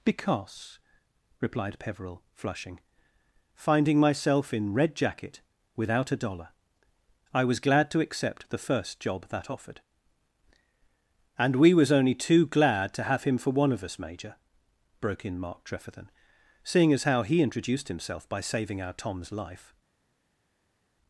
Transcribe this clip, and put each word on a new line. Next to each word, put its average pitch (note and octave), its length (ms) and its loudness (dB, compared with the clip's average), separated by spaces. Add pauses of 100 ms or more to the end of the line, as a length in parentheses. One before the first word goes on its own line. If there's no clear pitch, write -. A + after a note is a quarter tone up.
"Because," - 760 -4 (600)
replied G#2 380 -6
Peveril, F#2 460 -12 (100)
flushing, F2+ 460 -12 (720)
"finding D3+ 460 2
myself C#3+ 540 2
in G#2 200 -2
Red D3 220 2
Jacket - 460 -6 (340)
without A2+ 360 -2
a C3+ 60 -2
dollar, F#2 320 -8 (840)
I B2+ 120 2
was B2 140 0
glad D3 320 2
to D#3+ 100 0
accept - 480 -6
the - 100 -6
first - 400 -4
job F#2+ 300 -6
that F#2+ 220 -8
offered." - 300 -14 (1600)
"And B2+ 200 2
we E3+ 180 8
was D3 160 6
only C3 240 4
too E3 320 4
glad A#2 480 2
to A#2 80 -6
have B2 220 -2
him C3 120 2
for C3 160 -2
one C#3 200 2
of G2+ 100 -4
us, - 160 -12
major," F2 380 -14 (600)
broke G2+ 260 -4
in F2+ 140 -6
Mark F2+ 260 -10
Trefethen, - 460 -12 (520)
"seeing E3 300 4
as B2+ 100 2
how B2+ 200 2
he D#3 200 2
introduced A#2+ 460 -2
himself E2+ 400 -10
by G2 120 -6
saving G#2 400 -6
our F2+ 120 -8
Tom's F#2 380 -10
life." G2+ 440 -12 (1300)